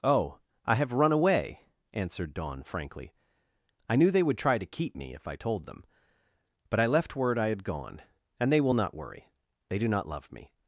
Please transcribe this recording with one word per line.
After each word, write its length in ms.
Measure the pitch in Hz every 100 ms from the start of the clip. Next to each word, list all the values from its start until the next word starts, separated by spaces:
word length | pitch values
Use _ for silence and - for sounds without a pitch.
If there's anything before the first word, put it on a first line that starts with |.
"Oh, 360 | 131 135 73 - _ _
I 100 | -
have 180 | 113 139
run 180 | 123 151
away," 500 | 151 180 156 67 - _ _ _
answered 400 | 110 92 - 82
Dawn 300 | 80 78 67
frankly. 500 | - 87 73 - 64 _ _ _ _ _ _ _ -
"I 60 |
knew 160 | 120 175
they 120 | 190
would 140 | 165 120
try 200 | 143 117
to 80 |
keep 300 | 90 - 156
me 180 | - 67
if 140 | 64 80
I 80 |
told 320 | 73 113 107 71
them, 180 | - - _ _ _ _ _ _ _ _
but 100 | 110
I 60 | 117
left 300 | 151 - 135
word 220 | 127 117
I 100 | 110
had 160 | 107
gone, 380 | 95 78 58 50 - _ _ _
and 120 | 123
they 80 | 151
will 140 | 135
not 220 | 120 98
worry. 340 | - 62 - _ _ _ _ _
They 100 | 101
do 100 | 113
not 180 | 104 -
love 240 | 76 -
me. 220 | 55 - _